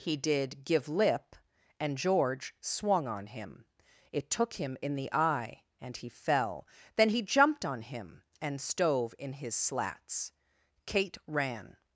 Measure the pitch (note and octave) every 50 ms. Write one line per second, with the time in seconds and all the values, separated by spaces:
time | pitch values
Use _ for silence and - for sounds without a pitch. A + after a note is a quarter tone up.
0 | - F3+ D#3 C#3+ C3+ D#3 D3 C#3 C3+ B2+ D3 C#3+ C3+ - E3 D3+ - D3 D3+ F#3+
1 | A3 F3 A#2+ - _ _ - - _ _ _ _ _ _ _ _ D#3 D3 C#3 C3
2 | - F#3 F#3+ F3+ C#3 B2+ C3 C3 - - _ _ - - - - A3 G#3 G3 F3
3 | D3 B2 A2 G2+ G2 G#2+ A#2 B2+ G#2 - - - - _ _ _ _ _ _ _
4 | _ _ - C#3 - _ - - A#3 A#3 - - D#3+ C3 C3 - - C#3+ C#3+ C#3
5 | C3+ - - C#3+ D#3+ E3 D3+ B2+ A#2 A2+ - - _ _ _ _ B2+ B2+ A#2+ -
6 | - A#2+ - - - - D3 C3+ A#2+ G#2 F2 C#2 - _ - - - - _ -
7 | A3 A3 G#3 A#3+ G#3 - - C4+ C#4 D4+ D4+ - - D3+ C3 A#2 A2 A#2 B2+ A#2+
8 | G2+ E2 - - _ _ _ _ - D3 C#3+ C3+ - - - - F3+ D#3+ C#3+ B2+
9 | A#2+ A2+ - - C#3 C3+ C3+ C#3 C#3 A#2+ - - - - C#3 B2+ G#2+ F#2+ - -
10 | _ - - - - - _ _ _ _ _ _ _ _ _ _ _ - - G3
11 | G3 F3+ - - _ - D3+ D3 C#3 C3 A#2+ G#2+ - - - _ _ _ _